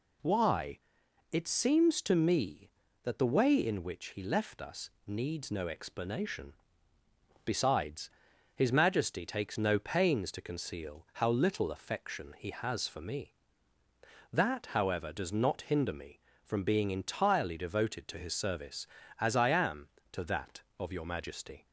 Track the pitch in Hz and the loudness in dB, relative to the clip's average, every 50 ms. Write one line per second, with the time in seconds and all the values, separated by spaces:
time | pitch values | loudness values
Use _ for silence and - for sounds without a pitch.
0 | _ _ _ _ - 147 196 233 226 190 113 82 71 71 67 _ _ _ _ _ | _ _ _ _ 0 2 2 4 4 4 2 2 -2 -6 -10 _ _ _ _ _
1 | _ _ _ _ _ _ - 165 165 - - - - 247 294 320 330 339 302 - | _ _ _ _ _ _ -4 -4 -2 -2 -4 0 2 4 4 6 6 4 4 2
2 | - - 190 165 160 165 180 156 107 90 73 - - - _ _ _ _ _ _ | 2 4 4 6 6 4 4 2 0 -2 -6 -14 -20 -20 _ _ _ _ _ _
3 | _ 123 113 - 131 120 123 - 247 285 294 254 - - 104 95 82 90 82 _ | _ -6 0 2 2 4 4 4 6 6 4 4 4 0 0 -2 -4 -6 -8 _
4 | - - - 98 95 98 147 208 220 - - - 71 71 - - - - _ _ | -10 -12 -10 -8 -4 0 0 -2 -2 -4 -10 -12 -12 -12 -10 -14 -14 -14 _ _
5 | _ 104 104 107 123 147 160 156 127 - 104 98 90 85 80 - - - _ - | _ -6 -4 -2 -2 -2 -4 -6 -6 -4 -4 -2 -2 -2 -4 -8 -10 -12 _ -8
6 | 90 92 107 156 208 202 - - 69 71 71 _ _ _ _ _ _ _ _ _ | -6 -4 -4 -4 -4 -6 -6 -10 -10 -14 -16 _ _ _ _ _ _ _ _ _
7 | _ _ _ _ _ _ _ _ _ - 104 - - 131 135 104 78 78 78 - | _ _ _ _ _ _ _ _ _ -4 -2 2 2 4 4 2 0 -2 -8 -12
8 | - - _ _ _ _ _ _ _ _ _ - 139 117 120 147 165 185 180 165 | -16 -16 _ _ _ _ _ _ _ _ _ 0 2 4 4 4 4 4 2 2
9 | - - - 95 87 - - 104 107 - - - 107 107 107 101 _ - - 170 | -2 -2 -6 -8 -10 -4 -4 -4 -4 -2 -2 0 4 4 4 2 _ 0 2 2
10 | 190 180 151 110 92 - - - - - 87 85 - - - 85 80 73 73 78 | 4 4 4 2 0 -4 -8 -10 -8 -8 -8 -8 -8 -8 -8 -8 -8 -8 -10 -12
11 | - _ _ - 123 117 120 123 160 190 - - - 80 78 - - - 113 - | -18 _ _ 0 2 2 4 4 2 2 2 0 -2 -2 -2 -8 -6 -8 -8 -8
12 | _ - - - 73 71 - - - 101 - - - 123 123 101 - - - 76 | _ -10 -10 -10 -10 -12 -14 -8 -8 -8 -8 -6 -4 -4 -4 -4 -6 -8 -8 -10
13 | 80 95 131 143 104 - _ _ _ _ _ _ _ _ _ _ _ _ _ _ | -8 -8 -8 -8 -10 -12 _ _ _ _ _ _ _ _ _ _ _ _ _ _
14 | - - - - - _ - 120 190 233 262 - - - - 113 101 95 90 85 | -20 -20 -20 -20 -16 _ 2 2 4 4 2 -4 -6 -2 2 2 4 4 2 0
15 | 82 78 78 92 95 87 101 107 120 135 - - - - 151 147 135 101 80 71 | -2 -6 -4 -4 -4 -2 0 2 2 2 2 0 -2 0 2 2 2 2 -2 -6
16 | 71 71 - _ _ _ _ _ _ _ 113 104 92 101 107 107 104 101 95 95 | -12 -16 -18 _ _ _ _ _ _ _ -2 0 2 2 2 4 2 2 -2 -2
17 | 95 - - - 196 208 196 170 117 87 82 80 90 85 82 107 110 107 - - | -4 -6 -2 0 4 4 4 4 2 -2 -4 -6 -6 -2 2 2 2 2 -2 -8
18 | 82 - - 80 80 85 - - - 101 90 76 73 - - - - _ - - | -12 -12 -12 -10 -8 -6 -6 -4 -2 -2 -4 -4 -8 -12 -10 -12 -12 _ -16 -20
19 | - - - - 110 113 104 127 120 127 151 180 165 104 76 73 71 _ _ - | -20 -20 -8 -2 -2 2 2 4 4 4 4 2 2 0 -4 -8 -14 _ _ -20
20 | _ _ - - 90 80 98 76 65 - _ - _ _ _ - 98 85 92 87 | _ _ -8 -8 -4 -2 -4 -4 -4 -8 _ -20 _ _ _ -8 -8 -6 -6 -6
21 | 82 85 87 82 78 - - - - - 76 69 _ _ | -6 -4 -6 -6 -6 -8 -10 -10 -14 -14 -16 -16 _ _